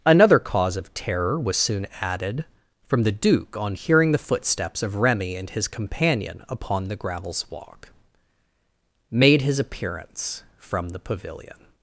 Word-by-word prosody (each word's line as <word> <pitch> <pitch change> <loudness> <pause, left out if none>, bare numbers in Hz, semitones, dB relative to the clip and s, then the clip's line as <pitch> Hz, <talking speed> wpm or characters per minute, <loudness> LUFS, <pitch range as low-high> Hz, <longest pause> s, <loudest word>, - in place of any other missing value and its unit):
Another 170 +7 +9
cause 90 -1 -1
of - - -10
terror 90 0 -2
was 95 -1 -1
soon 100 -2 +1
added; 95 - -4 0.4
from 130 -4 +2
the 110 - +2
duke, 105 +1 +1
on 105 -2 -4
hearing 160 - +4
the 150 - +3
footsteps - - -2
of 105 -3 -4
Remy 100 -5 +1
and 95 +1 -9
his 110 -1 -2
companion 115 - -2
upon 95 -1 -4
the 105 - -6
gravels 85 -2 -5
walk, - - -16 1.2
made 135 +5 +7
his 140 0 0
appearance 140 - -6
from 90 0 -6
the 95 +2 -10
pavilion. 95 - -11
105 Hz, 145 wpm, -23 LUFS, 95-135 Hz, 1.2 s, Another